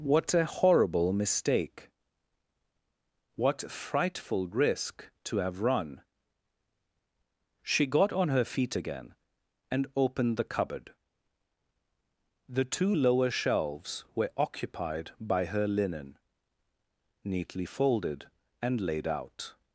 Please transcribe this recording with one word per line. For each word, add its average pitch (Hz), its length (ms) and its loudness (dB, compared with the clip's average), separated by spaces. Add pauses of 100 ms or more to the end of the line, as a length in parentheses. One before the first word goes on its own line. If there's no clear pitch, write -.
"What 151 320 2
a 165 120 4
horrible 95 680 4
mistake! 104 760 0 (1500)
What 135 340 0
frightful 131 760 -2
risk 110 600 -2 (180)
to - 120 -2
have 92 240 -2
run!" 101 400 0 (1600)
She - 240 0
got 147 260 2
on 180 180 0
her 131 140 4
feet 127 320 -2
again, 73 420 -6 (540)
and 135 180 0 (100)
opened 127 400 0
the 110 80 -2
cupboard. - 480 -6 (1500)
The 131 160 0
two 190 320 0
lower 127 380 4
shelves 82 760 -2 (100)
were 110 220 0
occupied 82 840 -4
by 92 280 0
her 104 200 -2
linen, 92 520 -2 (1080)
neatly 92 400 -4
folded 90 640 -2 (360)
and 123 200 -2
laid 78 260 -2
out. - 480 -8 (180)